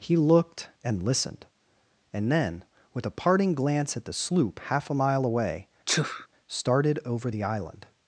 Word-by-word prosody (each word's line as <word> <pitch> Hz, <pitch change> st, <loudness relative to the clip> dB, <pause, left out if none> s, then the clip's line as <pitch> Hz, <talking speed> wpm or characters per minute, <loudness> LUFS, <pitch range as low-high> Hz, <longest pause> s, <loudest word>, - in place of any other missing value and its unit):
He 170 Hz, -, +2 dB
looked 165 Hz, +2 st, +4 dB
and 105 Hz, -7 st, -2 dB
listened, 125 Hz, +5 st, 0 dB, 0.7 s
and 105 Hz, +5 st, -1 dB
then, 95 Hz, -, 0 dB, 0.3 s
with 125 Hz, -2 st, -7 dB
a 105 Hz, -, -3 dB
parting 185 Hz, +1 st, +3 dB
glance 145 Hz, 0 st, 0 dB
at -, -, -8 dB
the -, -, -9 dB
sloop 175 Hz, -2 st, 0 dB
half 140 Hz, +3 st, -2 dB
a 145 Hz, -, -1 dB
mile 135 Hz, 0 st, +2 dB
away, 115 Hz, -4 st, -1 dB, 0.8 s
started 145 Hz, +5 st, +2 dB
over 120 Hz, 0 st, -3 dB
the 110 Hz, -3 st, -5 dB
island. 105 Hz, 0 st, -5 dB
135 Hz, 155 wpm, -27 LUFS, 115-155 Hz, 0.8 s, looked